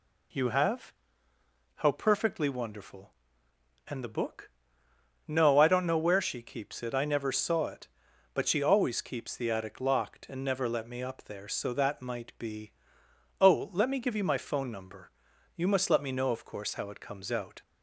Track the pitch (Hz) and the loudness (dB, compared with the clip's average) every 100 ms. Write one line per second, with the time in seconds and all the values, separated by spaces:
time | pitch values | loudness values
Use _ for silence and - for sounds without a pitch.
0 | _ _ _ 135 127 123 165 247 - _ | _ _ _ -2 0 4 2 0 -10 _
1 | _ _ _ _ _ _ _ - 147 139 | _ _ _ _ _ _ _ 0 0 2
2 | - 208 220 175 143 127 113 104 - 98 | 2 2 2 0 -2 -2 -6 -8 -14 -18
3 | 98 _ _ _ _ _ _ _ - 135 | -18 _ _ _ _ _ _ _ -10 -6
4 | 120 104 254 - - _ _ _ _ _ | -4 -2 -4 -6 -20 _ _ _ _ _
5 | _ _ - 156 156 139 156 180 175 160 | _ _ -4 4 6 8 6 6 2 0
6 | 165 185 - 123 - 113 104 - 117 131 | 2 2 0 -8 -10 -10 -10 -8 -2 -2
7 | 147 147 139 127 - 165 117 98 - _ | 0 0 0 -2 0 0 0 -6 -18 _
8 | _ _ _ - 135 151 139 208 156 113 | _ _ _ -4 0 0 4 4 4 -2
9 | - 123 - - 117 113 110 - 131 131 | -6 -8 -8 -4 0 0 -2 -4 2 2
10 | 104 - - 131 135 131 123 117 117 120 | 0 -10 -10 -6 -4 -2 -2 -2 -4 -6
11 | 127 - - 101 104 - 131 123 139 147 | -8 -8 -12 -12 -8 -4 -2 2 0 0
12 | 127 120 117 _ 113 107 107 _ _ _ | -6 -6 -8 _ -6 -6 -12 _ _ _
13 | _ _ _ _ 190 131 143 185 262 269 | _ _ _ _ 6 6 0 -2 0 0
14 | 247 214 185 135 - 143 135 104 92 95 | -2 -2 0 -2 0 -2 -2 -8 -12 -16
15 | 92 _ _ _ _ - 180 196 - 151 | -18 _ _ _ _ -4 0 2 4 2
16 | 143 131 131 117 - 104 104 - 101 104 | 2 -2 0 -2 -6 -8 -6 -6 -8 -10
17 | - 101 95 117 92 - _ _ | -12 -12 -4 -4 -4 -14 _ _